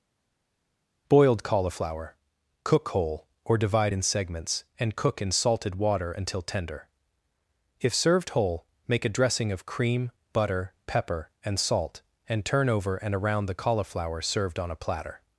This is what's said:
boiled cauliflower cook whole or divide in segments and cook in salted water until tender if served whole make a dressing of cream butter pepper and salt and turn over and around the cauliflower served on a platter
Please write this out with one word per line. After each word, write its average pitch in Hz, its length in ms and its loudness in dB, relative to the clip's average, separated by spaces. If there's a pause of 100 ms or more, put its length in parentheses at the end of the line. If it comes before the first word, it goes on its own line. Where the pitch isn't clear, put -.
(1080)
boiled 139 360 8
cauliflower 85 720 -2 (480)
cook - 240 2
whole 78 400 -2 (160)
or 113 140 2
divide 107 360 2
in 95 100 0
segments 85 640 -4 (160)
and 113 160 -2
cook - 240 -2
in 95 120 -2
salted 110 440 0
water 95 380 -2
until 95 280 -6
tender 82 460 -8 (920)
if 120 160 2
served 175 360 2
whole 90 360 0 (200)
make 120 200 0
a 110 40 2
dressing 117 400 2
of 95 160 -4
cream 123 460 -2 (220)
butter 95 400 0 (140)
pepper 90 420 -2 (120)
and 101 160 -2
salt - 440 -2 (260)
and 110 160 -2
turn 139 240 2
over 98 300 0
and 101 180 -2
around 104 300 0
the 92 80 -4
cauliflower 90 680 -2
served 95 400 -2
on 87 100 -4
a 82 60 -6
platter 78 460 -8 (160)